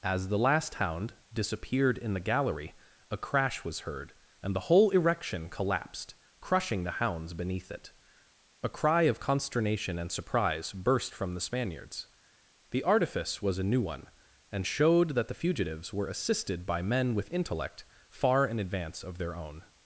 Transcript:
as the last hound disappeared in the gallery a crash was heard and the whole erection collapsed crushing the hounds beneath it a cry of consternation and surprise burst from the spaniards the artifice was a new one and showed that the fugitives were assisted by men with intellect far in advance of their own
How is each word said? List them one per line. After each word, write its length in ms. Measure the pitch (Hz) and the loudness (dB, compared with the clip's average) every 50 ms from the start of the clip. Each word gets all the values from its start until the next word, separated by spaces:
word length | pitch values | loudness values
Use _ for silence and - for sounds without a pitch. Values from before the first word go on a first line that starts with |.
| - | 0
as 260 | 95 95 95 95 92 | 0 0 0 0 0
the 100 | 104 104 | 2 4
last 360 | 117 131 147 160 151 - - | 4 4 4 2 0 -4 -4
hound 380 | - 104 87 80 85 98 - - - _ _ | -2 -2 -2 0 -4 -6 -6 -8 -14 _ _
disappeared 640 | - 110 104 - - - - - 127 131 135 131 120 | -4 -4 -2 -2 -4 -6 -4 -2 2 4 4 4 2
in 160 | - - 110 98 | 0 -2 -2 -2
the 60 | 92 | -2
gallery 540 | 90 107 113 139 143 117 80 76 78 80 - - - - _ _ _ _ | 0 0 0 2 2 0 -2 -2 -6 -10 -14 -18 -20 -20 _ _ _ _
a 60 | 107 | -8
crash 460 | - - - - 139 135 127 - - - | -6 -4 0 0 2 2 0 -2 -4 -6
was 180 | 85 80 - | -6 -8 -6
heard 320 | - 82 73 69 69 - - - - _ _ _ | -8 -8 -8 -8 -10 -14 -16 -20 -20 _ _ _
and 140 | - 95 95 | -4 -2 -2
the 120 | 95 - | -2 4
whole 220 | - 165 190 220 202 | 6 8 8 8 8
erection 580 | 185 180 160 170 170 - - - - 82 80 | 6 4 4 4 0 0 -4 -6 -6 -6 -6
collapsed 680 | 87 - - 98 95 98 80 - - - - - - - _ _ _ _ _ | -8 -6 -4 0 0 0 -2 -2 -8 -12 -14 -14 -14 -18 _ _ _ _ _
crushing 440 | - - 185 185 - - 113 95 87 | -2 0 0 0 2 0 -2 -2 -2
the 160 | 90 87 - | -4 -2 0
hounds 360 | 120 110 87 82 80 82 85 | 0 0 0 -2 -6 -8 -6
beneath 340 | 80 87 90 92 92 - - | -4 -4 -2 -2 -4 -6 -8
it 240 | - - - - - - _ _ _ _ _ _ _ _ _ _ _ _ - | -14 -14 -14 -18 -20 -20 _ _ _ _ _ _ _ _ _ _ _ _ -6
a 60 | 113 | -6
cry 340 | - - - 151 160 170 170 | -2 2 2 4 6 6 6
of 160 | 143 147 - | 4 4 2
consternation 800 | - - 139 139 - - - 120 110 104 107 107 - - 87 85 | 0 0 2 2 0 0 0 0 2 2 0 0 -2 -4 -4 -4
and 120 | 85 85 | -4 -4
surprise 640 | - - - - - 120 107 87 78 80 80 - - | -6 -6 -6 0 0 2 2 2 0 0 -4 -8 -8
burst 400 | 95 92 127 135 120 - - - | -2 2 2 2 2 2 -4 -6
from 200 | - 98 90 90 | -4 -4 -4 -2
the 80 | 80 | -4
spaniards 680 | - - - 127 123 98 80 67 - - - - - _ _ _ _ _ _ _ _ _ _ _ _ _ | -4 -4 -4 -2 -2 -4 -4 -8 -10 -12 -12 -14 -14 _ _ _ _ _ _ _ _ _ _ _ _ _
the 120 | - 131 - | -2 0 2
artifice 600 | 160 208 220 180 - - 90 85 - - - 101 | 4 4 4 2 2 0 -4 -4 -4 -6 0 0
was 160 | 98 90 95 | 0 0 2
a 40 | 92 | 2
new 180 | 98 117 131 | 2 2 2
one 260 | 107 82 76 67 - - - _ _ _ _ _ _ _ | 2 0 -4 -8 -12 -18 -20 _ _ _ _ _ _ _
and 140 | - 98 95 | -6 -4 -4
showed 440 | - - - 147 160 170 170 175 160 | -4 2 4 6 6 6 6 4 4
that 180 | 139 123 110 | 0 -2 -2
the 80 | - - | -2 -4
fugitives 580 | - - 175 170 117 90 80 80 80 82 - - | -2 -2 0 0 0 -2 -2 -2 -8 -10 -6 -4
were 140 | 101 101 | -4 -4
assisted 580 | - - - - - 220 - - - 92 87 87 | -2 -4 -6 -2 -2 -2 -2 0 -4 -4 -4 -2
by 160 | - 85 87 | -2 -2 -2
men 320 | 90 98 120 131 127 123 117 | 0 0 0 0 0 2 0
with 180 | 104 - - | -2 -2 -2
intellect 520 | 170 180 170 - 87 80 69 - - - - _ - - - _ | -2 -4 -2 -2 -2 -4 -4 -6 -8 -14 -20 _ -20 -20 -20 _
far 380 | - - - 127 127 135 139 | -4 0 2 4 4 4 4
in 120 | 107 117 110 | 2 0 -2
advance 440 | 98 90 101 92 85 80 - - - | -2 -2 -2 -2 -2 -4 -8 -8 -10
of 160 | 85 87 87 | -10 -6 -4
their 160 | 87 82 80 | -6 -6 -4
own 280 | 85 80 76 73 80 - - _ _ _ | -8 -10 -10 -12 -14 -18 -20 _ _ _